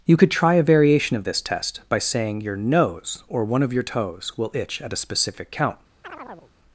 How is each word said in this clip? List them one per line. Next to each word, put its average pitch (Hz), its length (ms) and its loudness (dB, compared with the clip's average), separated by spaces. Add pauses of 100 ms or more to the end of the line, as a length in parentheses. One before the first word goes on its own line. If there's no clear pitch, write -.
You 165 120 8
could 170 160 6
try 170 220 2
a 175 100 4
variation 147 540 4
of 98 80 -6
this 92 160 -4
test - 480 -6
by 110 100 0
saying 110 400 -4
your 104 160 -6
nose 107 720 -2
or 127 160 -4
one 123 200 0
of 123 100 -2
your 123 100 -2
toes 95 540 -8
will 110 160 -4
itch - 280 -6
at 107 120 -10
a 92 40 -8
specific - 560 -6
count. 139 280 -4 (960)